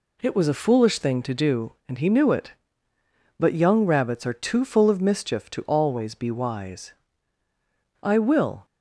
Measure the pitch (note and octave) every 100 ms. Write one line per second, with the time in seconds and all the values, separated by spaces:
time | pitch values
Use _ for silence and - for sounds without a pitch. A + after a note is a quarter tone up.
0 | _ _ B3+ G#3+ D3+ C#3+ - B3+ A#3 -
1 | C#3+ B2+ B2 B2+ D3+ A#2+ A2+ _ - B2
2 | E3 A#3 D4 C3+ - _ _ _ _ _
3 | _ _ _ _ D#3+ D#3 E3+ A3 G3+ D3
4 | A#2+ A#2 B2 A#2 - A#3 C4 A3 G#3+ G3
5 | F#3+ G3+ - A2 - - - D3+ D3+ B2
6 | A2 A2 A#2+ A#2 B2 A2 F#2+ F2+ - _
7 | _ _ _ _ _ _ _ _ _ _
8 | G3+ G#3+ A3 D4+ C3+ G2+ _ _